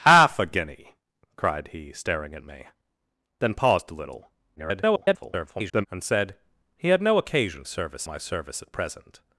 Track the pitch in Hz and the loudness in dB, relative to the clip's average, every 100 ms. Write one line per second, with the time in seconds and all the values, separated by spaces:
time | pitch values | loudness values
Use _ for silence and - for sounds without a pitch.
0 | 156 170 151 - 92 92 78 69 - _ | 10 10 8 4 -2 -2 -4 -10 -20 _
1 | _ _ _ - 92 76 73 82 73 - | _ _ _ -2 -2 -2 -10 -14 -14 -8
2 | - 82 76 76 71 69 - _ _ _ | -4 -4 -4 -12 -16 -20 -20 _ _ _
3 | _ _ _ _ 117 101 131 92 - 78 | _ _ _ _ -2 2 4 4 0 -12
4 | 73 58 - _ _ - 78 - 220 208 | -12 -12 -18 _ _ -14 -6 0 2 2
5 | - 190 - 92 - 98 101 110 101 92 | 0 -2 -4 -8 -6 -6 -2 -2 -2 -8
6 | - 107 98 - _ _ _ _ 170 185 | -2 0 0 -8 _ _ _ _ 0 2
7 | 214 214 - 156 104 71 - - 80 - | 4 2 2 -2 -2 -6 -10 -6 -6 -8
8 | - 76 - 85 80 - - - 85 - | -10 -10 -6 -6 -6 -12 -10 -6 -6 -8
9 | - - _ | -20 -20 _